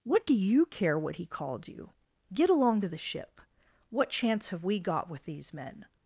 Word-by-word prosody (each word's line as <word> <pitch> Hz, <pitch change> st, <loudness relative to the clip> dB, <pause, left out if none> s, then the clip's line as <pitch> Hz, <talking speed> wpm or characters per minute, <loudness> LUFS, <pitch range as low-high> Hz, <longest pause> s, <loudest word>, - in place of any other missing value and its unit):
"What 415 Hz, -, +2 dB
do 290 Hz, -, +4 dB
you 235 Hz, -, +5 dB
care 175 Hz, -, 0 dB
what 155 Hz, 0 st, -4 dB
he -, -, -9 dB
called -, -, -8 dB
you? -, -, -16 dB, 0.4 s
Get 345 Hz, +5 st, +4 dB
along 245 Hz, -, +5 dB
to 195 Hz, -, -2 dB
the 160 Hz, -, -9 dB
ship. -, -, -7 dB, 0.5 s
What 270 Hz, +3 st, +1 dB
chance 225 Hz, -3 st, 0 dB
have 180 Hz, -2 st, -8 dB
we 205 Hz, +3 st, 0 dB
got 175 Hz, -, -2 dB
with 145 Hz, -4 st, -12 dB
these 155 Hz, -3 st, -11 dB
men?" -, -, -13 dB
210 Hz, 210 wpm, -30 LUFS, 175-275 Hz, 0.5 s, you